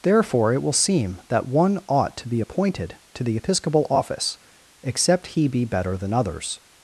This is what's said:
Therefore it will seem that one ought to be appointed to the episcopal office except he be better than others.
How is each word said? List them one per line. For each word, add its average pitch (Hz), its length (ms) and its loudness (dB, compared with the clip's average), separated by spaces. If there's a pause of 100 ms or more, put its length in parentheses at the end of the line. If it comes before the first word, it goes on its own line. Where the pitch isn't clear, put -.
Therefore 135 500 4
it 143 100 0
will 151 100 0
seem 107 560 0
that 117 180 0
one 175 400 2
ought 131 300 0
to - 100 -12
be 117 140 0
appointed 143 580 -4 (180)
to - 80 -8
the 117 140 0
episcopal 151 540 0
office - 500 -2 (440)
except - 460 0
he 156 180 0
be 123 180 0
better 95 320 -2
than 98 160 -4
others. 95 480 -4 (240)